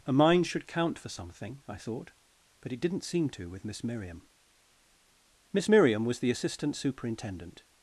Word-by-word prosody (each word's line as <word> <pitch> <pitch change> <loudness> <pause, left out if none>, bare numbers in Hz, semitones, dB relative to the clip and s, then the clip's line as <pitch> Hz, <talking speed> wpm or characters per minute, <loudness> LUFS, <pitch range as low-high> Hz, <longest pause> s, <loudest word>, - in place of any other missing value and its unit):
A 135 - 0
mind 165 +5 +7
should 165 0 -5
count 170 -1 -1
for - - -13
something, 100 +9 -12
I 105 - -10
thought, 85 - -9 0.5
but 130 - -9
it 125 - -7
didn't 175 +6 -2
seem 170 -5 0
to 90 -6 -11
with 95 +4 -14
Miss 105 -1 -9
Miriam. 105 -8 -8 1.3
Miss 200 +1 +1
Miriam 135 - +7
was 120 +1 -1
the 125 -1 +1
assistant 150 +1 -3
superintendent. 115 -10 -6
125 Hz, 170 wpm, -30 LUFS, 105-160 Hz, 1.3 s, mind